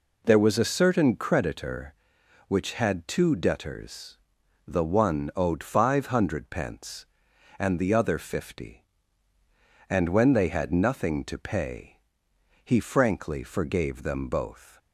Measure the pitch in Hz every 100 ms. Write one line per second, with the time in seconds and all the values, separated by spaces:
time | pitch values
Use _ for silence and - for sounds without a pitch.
0 | _ _ - 110 107 104 107 - 180 180
1 | 143 98 - 156 85 - 69 64 67 _
2 | _ _ _ _ _ 98 - - 110 92
3 | - - 175 110 95 76 78 57 53 -
4 | - - _ _ _ _ - 85 80 101
5 | 104 73 71 - 90 78 - 104 117 139
6 | 135 127 90 76 60 87 64 53 - -
7 | - _ _ _ _ - 98 87 92 110
8 | 104 78 - 80 - - 55 - _ _
9 | _ _ _ _ _ _ _ _ _ 95
10 | 85 98 127 120 85 82 65 87 110 135
11 | 87 73 65 69 - 101 67 58 50 _
12 | _ _ _ _ _ _ - 120 - 143
13 | 120 87 - 73 60 - 76 92 73 64
14 | 73 67 65 78 57 - - _ _